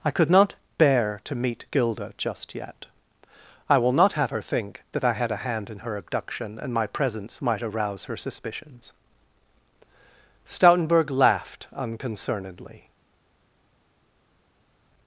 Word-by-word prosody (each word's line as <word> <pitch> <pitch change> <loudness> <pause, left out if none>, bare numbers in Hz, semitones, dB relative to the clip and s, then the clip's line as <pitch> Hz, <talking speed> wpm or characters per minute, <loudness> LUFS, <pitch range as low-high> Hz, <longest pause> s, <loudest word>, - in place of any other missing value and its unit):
I 150 - +1
could 165 +3 +2
not 195 +2 +7 0.2
bear 120 -9 +4
to 145 - -5
meet 120 -1 -3
Gilda 115 -6 -1
just - - -6
yet. - - -11 0.8
I 140 - +7
will 125 0 +3
not 190 +7 +6
have 145 -2 0
her 110 - -3
think 100 0 -4
that 150 - -3
I 125 -1 +4
had 115 +1 -2
a 110 +3 -4
hand 110 -5 -4
in 110 -2 -11
her 110 0 -6
abduction 105 +1 -6
and 130 -4 -6
my 115 -2 0
presence 110 -2 -4
might 120 -4 -1
arouse 105 -3 -3
her - - -7
suspicions." 140 -6 -8 1.5
Stoutenburg 170 -3 +5
laughed 135 0 +2
unconcernedly. 105 -5 -6
120 Hz, 130 wpm, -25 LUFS, 110-145 Hz, 1.5 s, not